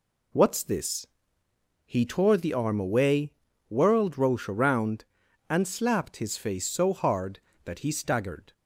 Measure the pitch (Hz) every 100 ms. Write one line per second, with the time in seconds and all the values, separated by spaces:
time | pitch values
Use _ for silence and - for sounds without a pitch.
0 | _ _ _ 127 180 - - 95 - -
1 | - _ _ _ _ _ _ _ _ 127
2 | 120 - 196 202 160 127 113 104 95 113
3 | 139 147 147 _ _ _ _ 110 185 226
4 | 202 135 131 120 - 98 139 123 110 107
5 | - _ _ _ _ 165 185 - 233 214
6 | - - 104 - 110 95 - - 185 185
7 | 151 98 95 98 _ _ - 87 143 147
8 | - 123 95 78 - _